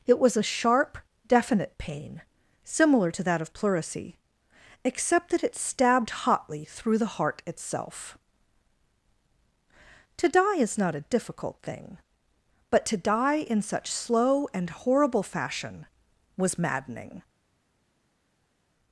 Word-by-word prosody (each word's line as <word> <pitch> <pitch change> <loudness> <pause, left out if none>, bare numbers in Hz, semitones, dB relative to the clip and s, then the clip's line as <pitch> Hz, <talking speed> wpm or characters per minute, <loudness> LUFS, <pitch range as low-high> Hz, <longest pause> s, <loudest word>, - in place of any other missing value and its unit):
It 245 0 +6
was 255 -3 +5
a 215 - +2
sharp, 245 +7 +2 0.3
definite 240 -4 +2
pain, 150 -3 -11 0.4
similar 265 - +4
to 180 +3 -5
that 175 -3 0
of 160 - -9
pleurisy, 190 -6 -3 0.7
except 345 +8 +1
that 345 - +1
it - - -2
stabbed 250 -3 +2
hotly 150 0 -1
through 220 +8 -1
the 235 -2 -2
heart - - -2
itself. - - -9 2.0
To 345 - +3
die 370 +3 +4
is 230 -5 0
not 175 -6 0
a 145 - -6
difficult 235 - -5
thing, - - -12 0.7
but - - +4
to 220 - 0
die 250 - +1
in 220 -3 0
such - - -5
slow 255 +4 +1
and 180 -3 -4
horrible 255 +2 +2
fashion - - -7 0.5
was 185 -2 -1
maddening. 135 -8 -5
230 Hz, 120 wpm, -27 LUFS, 180-265 Hz, 2.0 s, It